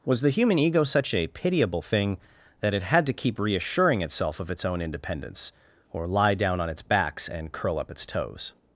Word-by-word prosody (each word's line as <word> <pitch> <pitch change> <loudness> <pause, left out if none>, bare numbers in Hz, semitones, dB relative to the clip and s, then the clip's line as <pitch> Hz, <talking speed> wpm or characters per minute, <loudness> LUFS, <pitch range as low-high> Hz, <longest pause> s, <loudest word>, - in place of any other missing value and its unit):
Was 130 -1 +2
the 145 - +5
human 220 - +3
ego 160 +2 +4
such 140 -1 +2
a 85 -2 +1
pitiable 150 - 0
thing 100 +4 0 0.4
that 105 0 +1
it 100 -2 0
had 165 - +4
to 130 - 0
keep 125 -4 -3
reassuring 105 - +2
itself 80 - -1
of - - -8
its 90 - -2
own 90 -2 -2
independence 80 -3 -4 0.4
or 85 +1 -6
lie 100 +2 +4
down 95 -2 0
on 85 -1 -2
its 80 - -5
backs - - +2
and 80 -2 -9
curl - - -3
up - - -6
its - - -3
toes? - - -5
100 Hz, 205 wpm, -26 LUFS, 90-145 Hz, 0.4 s, the